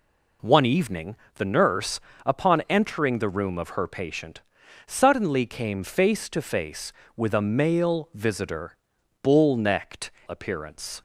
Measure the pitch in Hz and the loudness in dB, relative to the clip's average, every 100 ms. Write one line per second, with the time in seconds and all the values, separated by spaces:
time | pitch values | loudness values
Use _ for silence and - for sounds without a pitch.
0 | _ _ _ _ 107 151 123 160 127 87 | _ _ _ _ 4 6 6 2 0 -6
1 | 82 110 _ - 98 127 180 95 - - | -8 -14 _ -6 0 2 2 0 -6 -8
2 | - - - 131 190 160 - 196 220 - | -12 -6 -4 2 4 4 4 0 0 -2
3 | 147 120 107 92 98 87 82 - 87 - | -2 0 -2 -2 -2 -4 -6 -6 -6 -6
4 | 85 - 82 - _ _ - - - - | -8 -8 -12 -18 _ _ -20 -20 -12 4
5 | 262 269 190 135 117 - 110 98 92 - | 4 4 2 0 -2 -4 -4 -4 -4 0
6 | 190 214 - 170 - 104 78 - - - | 2 0 -4 -8 -4 -4 -4 -10 -14 -16
7 | - - 113 107 104 117 156 170 170 170 | -20 -4 0 2 2 2 2 2 0 -2
8 | 147 107 110 104 92 78 82 _ _ _ | -6 -4 -2 -2 -6 -6 -10 _ _ _
9 | _ _ 131 147 156 123 104 92 - - | _ _ 4 4 4 2 2 0 -2 -16
10 | - _ - 87 - 85 76 - - - | -16 _ -14 -10 -6 -6 -8 -14 -14 -12